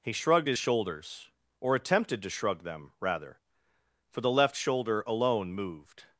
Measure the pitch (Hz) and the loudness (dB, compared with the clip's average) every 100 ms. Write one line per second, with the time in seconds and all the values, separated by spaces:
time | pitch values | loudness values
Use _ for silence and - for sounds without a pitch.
0 | - 110 - 170 143 123 - 120 95 76 | -6 -2 4 4 4 0 2 2 0 -6
1 | - - - _ _ _ 127 131 - 190 | -12 -16 -18 _ _ _ 0 0 2 2
2 | 226 117 95 - 107 85 87 78 71 _ | 2 -4 -6 -2 -2 -2 -6 -10 -14 _
3 | 95 82 69 - _ _ _ _ _ _ | -2 -2 -6 -18 _ _ _ _ _ _
4 | _ - 123 131 139 - - 131 113 107 | _ -2 2 4 4 2 0 0 0 -2
5 | 110 113 127 113 90 95 95 78 71 - | -2 0 2 0 -2 -6 -6 -8 -18 -20
6 | - | -20